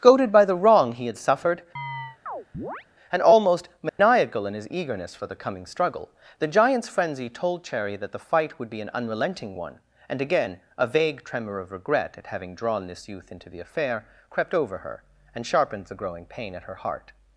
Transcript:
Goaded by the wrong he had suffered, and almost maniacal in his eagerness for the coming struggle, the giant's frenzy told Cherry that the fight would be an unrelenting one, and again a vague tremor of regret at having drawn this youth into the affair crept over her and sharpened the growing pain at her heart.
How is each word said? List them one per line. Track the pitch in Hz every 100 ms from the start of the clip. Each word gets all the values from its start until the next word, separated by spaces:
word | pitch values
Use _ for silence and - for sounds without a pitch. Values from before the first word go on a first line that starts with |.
Goaded | 247 262 254
by | 208
the | 196
wrong | 175 208 214 127
he | 117
had | 120 107
suffered, | - 139 170 175 - - 960 932 906 906 - 605 403 - 440 - _ _ _
and | 180
almost | 170 220 202 175 - _
maniacal | 156 - 208 240 135 113
in | 101
his | 107 104
eagerness | 180 151 101 85
for | -
the | 101 95
coming | - 95
struggle, | 90 - 175 76 - _ - _
the | 156
giant's | 180 240 254 -
frenzy | - 170 135 120
told | - 180 175
Cherry | - 123 101
that | 101 101
the | -
fight | - 160 156 -
would | 117
be | 110
an | 104
unrelenting | 120 117 110 156 185 107
one, | 92 80 64 _ _ -
and | 131
again | 131 170 110 90 _ -
a |
vague | 123 151 160 139
tremor | - 127 107 98
of | 90
regret | 95 - 143 80 -
at | -
having | 101 92
drawn | 87 113 107 90
this | 87 -
youth | 98 -
into | 90 87
the | 87
affair | 87 - 139 113 - _ _
crept | - 160
over | 165 120 90
her | - 53 _ _ _
and | 117 117
sharpened | 170 135 104 92
the |
growing | 95 98 85
pain | 87 - 107
at | 90
her | -
heart. | 95 - - - _ _